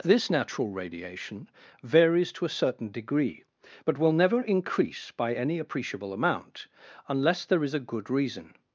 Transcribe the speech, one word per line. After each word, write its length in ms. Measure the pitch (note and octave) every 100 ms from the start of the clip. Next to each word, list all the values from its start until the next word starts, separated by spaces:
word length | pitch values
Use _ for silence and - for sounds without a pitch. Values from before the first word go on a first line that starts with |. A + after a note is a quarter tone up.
This 280 | E3 A3+ -
natural 380 | D#3+ A#2+ - A2+
radiation 760 | F#2+ F2+ E2+ F2 F#2 - G#2 - - - -
varies 480 | B2 D#3 E3 E3+ -
to 120 | -
a 100 | E3
certain 360 | - C#3 - A2
degree, 540 | G#2+ A2 D3 C3 D#2 _ _ - -
but 140 | - C#3
will 140 | D#3+
never 300 | D#3+ F#3 A#3+
increase 680 | B3+ F#3+ F3+ - C#3+ - -
by 240 | - A#2
any 260 | A#2+ C3 E3
appreciable 540 | D3+ C#3 - G2 G2
amount 560 | G2 D3+ G2+ - - - _ - - -
unless 380 | C#3 C#3+ F3 -
there 180 | F3+
is 100 | C#3+
a 60 | C#3+
good 300 | B2 A2+ G#2
reason. 460 | C3+ C3+ G2 D#2+ - _